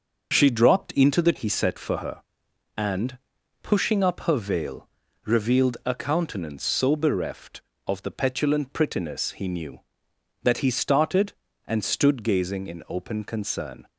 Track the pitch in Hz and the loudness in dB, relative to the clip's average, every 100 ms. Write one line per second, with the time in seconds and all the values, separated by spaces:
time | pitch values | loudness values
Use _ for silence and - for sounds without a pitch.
0 | _ _ _ - 143 117 120 185 - 139 | _ _ _ 4 4 6 6 6 0 4
1 | 135 139 165 - 110 - 95 - - 87 | 4 6 2 0 -4 0 -2 -2 -4 -4
2 | 78 - _ _ _ _ _ - 104 95 | -4 -10 _ _ _ _ _ -4 -2 -2
3 | 123 123 _ _ _ _ - 202 - 208 | -4 -8 _ _ _ _ 0 0 2 2
4 | 190 175 - 135 101 90 71 67 - _ | 2 0 0 0 0 -2 -2 -8 -14 _
5 | _ _ 107 113 104 127 131 123 - 123 | _ _ 0 0 4 2 2 0 -4 -4
6 | - 160 165 101 78 73 - - 135 147 | -2 -2 -2 -6 -8 -8 -6 -2 0 2
7 | 151 98 78 - - - _ _ - 98 | 0 0 -4 -8 -16 -20 _ _ -6 -6
8 | 95 - 131 131 143 147 135 - 151 - | -6 -2 -2 0 0 0 -2 -2 -2 0
9 | 82 71 - - 95 87 76 - _ _ | -4 -6 -8 -6 -4 -4 -6 -12 _ _
10 | _ _ _ _ 127 120 131 - - 139 | _ _ _ _ 0 2 -2 -2 0 0
11 | 156 185 202 _ _ _ - 113 - - | 2 0 -2 _ _ _ -4 -4 -2 2
12 | 143 135 107 95 90 95 95 85 - 180 | 2 2 0 0 0 -4 -6 -10 -6 -8
13 | - 107 104 110 101 - 73 64 - | -4 -6 -4 -6 -4 -6 -8 -10 -18